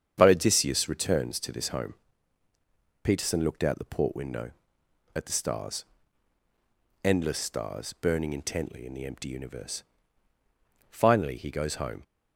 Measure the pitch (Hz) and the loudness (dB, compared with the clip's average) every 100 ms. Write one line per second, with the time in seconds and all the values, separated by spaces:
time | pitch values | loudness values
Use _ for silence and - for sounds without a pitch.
0 | _ - 95 90 87 - 69 65 - 73 | _ 8 8 8 4 2 2 -2 -2 -4
1 | - 80 60 - - 58 - 65 53 - | 2 2 2 -6 -8 -6 -6 -6 -8 -12
2 | _ _ _ _ _ _ _ _ _ _ | _ _ _ _ _ _ _ _ _ _
3 | - 98 - 85 80 - 78 - - - | 2 2 2 2 2 2 0 0 -6 0
4 | 71 - 69 60 60 - _ _ _ _ | 0 0 -6 -6 -8 -14 _ _ _ _
5 | _ - - - - 53 50 - - _ | _ -10 -4 -4 -2 -4 -6 -10 -12 _
6 | _ _ _ _ _ _ _ _ _ _ | _ _ _ _ _ _ _ _ _ _
7 | 98 95 78 73 - 60 53 50 - - | 2 4 2 -4 -6 -6 -6 -10 -12 -2
8 | 87 82 78 71 - 85 - 65 62 65 | 0 0 -2 -6 -4 -6 -6 -10 -12 -10
9 | 67 64 69 65 65 65 50 - _ _ | -10 -10 -10 -8 -10 -12 -10 -12 _ _
10 | _ _ _ _ _ _ _ _ _ - | _ _ _ _ _ _ _ _ _ 4
11 | 113 117 73 62 73 73 76 - 64 52 | 4 6 2 -4 -6 -4 -4 -4 -6 -8
12 | - _ _ | -18 _ _